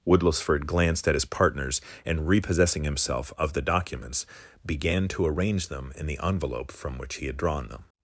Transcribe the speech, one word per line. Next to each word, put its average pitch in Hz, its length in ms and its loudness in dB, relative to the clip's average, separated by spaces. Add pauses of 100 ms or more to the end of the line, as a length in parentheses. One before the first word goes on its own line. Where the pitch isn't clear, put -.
Woodlesford 85 600 4
glanced 82 420 2
at 76 80 4
his 69 120 0
partners, 71 560 0 (240)
and 78 220 0
repossessing 87 560 4
himself 69 540 -2
of 76 160 -2
the 71 80 0
documents, 65 640 -4 (380)
began 82 460 0
to 90 160 0
arrange 90 420 0
them 65 280 -10
in 76 100 -6
the 73 160 -4
envelope 73 500 -2
from 64 260 -8
which - 180 -10
he 69 100 -8
had 65 120 -6
drawn 76 300 -2
them. 60 160 -14 (200)